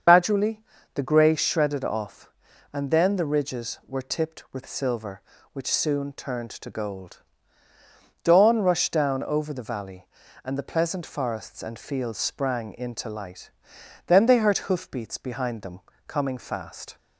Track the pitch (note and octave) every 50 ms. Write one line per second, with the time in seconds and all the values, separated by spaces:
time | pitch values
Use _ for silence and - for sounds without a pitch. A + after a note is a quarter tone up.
0 | _ - F3 F3+ F3 - G#3 G3 G3+ A3 A3 - _ _ _ - _ _ _ -
1 | C3 B2+ D3+ D#3 D#3 D#3 D#3+ - - - - E3 D3+ C#3+ D3 C3+ C3 - - A2
2 | G#2+ G2+ - - - _ _ _ _ _ - - - _ - C#3+ C#3+ C3+ D#3 D#3+
3 | F3 G3 G3+ F#3 E3 C#3+ D3 D3 C#3 - C#3 A#2+ A#2 - - - _ - B2+ C3
4 | B2+ _ - - D#3+ D#3+ _ - - _ - C3 - - - - C#3 B2+ A#2+ A2
5 | A2 G#2 F#2+ F#2+ _ _ - - _ _ _ C#3+ - - - - - D#3 C#3+ C#3+
6 | C#3 C#3+ C3+ - - - B2+ A#2+ A#2 A2+ - - - A#2+ G#2 A2+ G#2+ G#2 G2 F#2+
7 | F#2+ F2 - _ _ _ _ _ _ _ _ _ _ _ _ _ - - - -
8 | _ _ _ _ _ E3+ E3+ F#3 G3+ A3+ A#3 A3+ G3 F3+ F3 - - - - D#3+
9 | D3 C#3 C3+ C3 - - D3 D3+ D3+ D#3 C#3+ B2+ A2+ - A#2 G#2 G2+ F#2+ F#2 F2+
10 | - _ _ - - - - - _ B2+ C3+ C3+ B2+ - - E3 E3+ E3 - F3+
11 | D#3+ - - D3+ C3+ A#2+ A2+ A2 - - _ - - A2+ A#2 - - - C#3+ C3
12 | B2 A#2 G#2+ - - - _ - C#3+ C3+ B2+ A#2+ A2+ G#2+ - - B2 B2 A#2 -
13 | - A2+ G#2+ G#2+ G2+ F2+ F2+ - - - _ _ _ - - - - - - -
14 | _ - F3 G3 A3+ A#3 B3+ A#3 G#3+ G#3 G3 - - - F#3 F3 - _ - B2+
15 | A2+ - - - - C3 A#2 - B2+ B2 A#2 A2 - - F2+ G2 _ _ _ _
16 | _ - - D3+ C#3 C3+ C3 B2 - - A2+ F#2+ F2 E2+ - - - - - _
17 | _ _ _